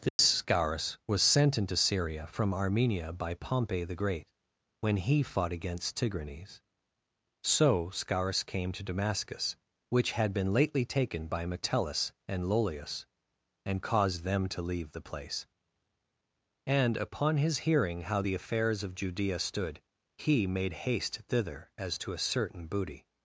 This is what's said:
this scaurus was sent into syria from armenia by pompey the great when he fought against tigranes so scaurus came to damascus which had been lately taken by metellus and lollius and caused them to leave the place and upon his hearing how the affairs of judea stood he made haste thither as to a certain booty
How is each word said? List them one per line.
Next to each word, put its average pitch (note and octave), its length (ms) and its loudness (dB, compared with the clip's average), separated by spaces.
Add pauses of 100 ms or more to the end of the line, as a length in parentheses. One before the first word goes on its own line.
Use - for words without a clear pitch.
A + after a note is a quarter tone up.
this - 400 2
scaurus D#2+ 640 0
was G2 160 0
sent C#3+ 380 6
into F#2+ 160 0
syria E2 500 0
from G2+ 300 0
armenia G2 580 2
by F2 220 -4
pompey G#2+ 480 -2
the F2 120 -6
great F2+ 320 -2 (520)
when G#2+ 180 4
he C3 240 4
fought F2 300 0
against F2 440 -4
tigranes E2 640 -6 (840)
so F#2+ 460 4
scaurus F#2 560 0
came F#2 260 -2
to F#2+ 140 -8
damascus - 720 -2 (320)
which B2 240 2
had G#2+ 200 2
been F#2+ 200 0
lately C3+ 320 2
taken A#2 420 -2
by E2+ 200 -2
metellus F2+ 640 -2 (160)
and F2+ 200 -2
lollius F#2+ 580 -2 (600)
and G2 160 -2
caused F#2+ 400 2
them F#2+ 280 0
to - 120 -4
leave E2+ 300 -4
the D2+ 80 -8
place - 480 -10 (1160)
and C3+ 320 2
upon D3 420 0
his D3+ 280 0
hearing F#2+ 360 2
how G2+ 200 0
the G2 140 0
affairs A2 500 0
of F2+ 120 -6
judea F#2 440 -2
stood E2+ 400 -4 (380)
he B2+ 280 2
made F#2 380 -2
haste - 460 -2
thither F2+ 480 -2
as F#2 220 -4
to - 120 -6
a E2+ 60 -4
certain F#2 480 -2
booty F#2 400 -4 (200)